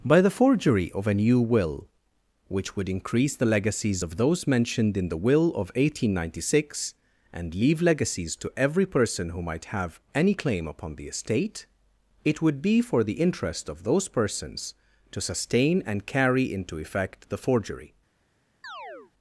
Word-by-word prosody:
By 180 - +8
the 200 +1 +5
forgery 195 - +4
of 100 - -4
a 105 - +2
new 115 +5 +4
will 115 - +1 0.6
which 95 0 -5
would 95 -2 -4
increase 115 +9 0
the 130 - 0
legacies 105 -3 +1
of 85 -1 -6
those 170 - +1
mentioned 120 -5 +2
in 90 -3 -1
the 85 - -5
will 150 - +4
of 95 -3 -5
eighteen 130 -5 +1
ninety 85 - 0
six - - -5 0.4
and 85 -1 -9
leave 145 - +2
legacies 115 - +1
to - - -9
every 150 +9 +2
person 100 - 0
who 90 +1 -8
might 80 0 -7
have 90 -6 -6 0.2
any 190 +8 +4
claim 85 - -2
upon 75 0 -11
the 70 - -13
estate, - - -3 0.6
it 155 +2 +1
would 155 -4 +2
be 220 +8 +4
for 230 - +1
the 105 +7 -5
interest 175 +1 -1
of - - -13
those - - +1
persons - - -3 0.4
to - - -7
sustain 150 +11 +1
and 100 -2 -5
carry 130 -1 +2
into 95 -3 -7
effect 80 - -6
the - - -5
forgery. - - -2
115 Hz, 165 wpm, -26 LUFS, 90-150 Hz, 0.6 s, By